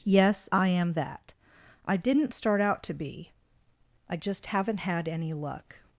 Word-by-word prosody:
"Yes, 195 -1 +5
I 190 0 +4
am 175 -1 +2
that. 155 -5 -6 0.5
I 195 +2 +2
didn't 265 - +2
start 210 -3 +2
out 205 0 +2
to 170 - -4
be. 145 -1 -10 0.8
I 175 - -4
just 190 +4 -4
haven't 205 +1 -1
had 170 -2 -2
any 160 -1 -4
luck." 150 -2 -9
190 Hz, 160 wpm, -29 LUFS, 165-200 Hz, 0.8 s, Yes